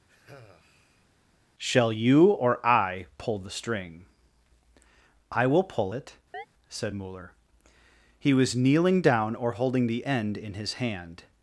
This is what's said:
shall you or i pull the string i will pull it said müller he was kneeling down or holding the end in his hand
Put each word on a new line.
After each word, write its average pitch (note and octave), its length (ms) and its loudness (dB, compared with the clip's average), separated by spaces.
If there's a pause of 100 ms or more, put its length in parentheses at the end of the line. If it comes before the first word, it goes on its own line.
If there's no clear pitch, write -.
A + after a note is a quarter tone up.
(1600)
shall A#2 340 2
you B2+ 360 6
or B2 380 0
i F#2+ 420 2 (100)
pull G#2+ 220 -6
the F#2 120 -14
string F#2 540 -10 (1300)
i A#2+ 160 0
will D#3+ 160 2
pull G#2+ 320 -4
it - 220 -12 (540)
said G#2 260 -8
müller F#2 360 -12 (880)
he C#3+ 140 2
was C3 220 2
kneeling D#3+ 460 4
down A#2 340 2
or A#2+ 180 -4
holding B2 340 0
the A2+ 180 -4
end A2 320 -4
in G2 180 -12
his G#2 180 -8
hand F2 500 -8 (200)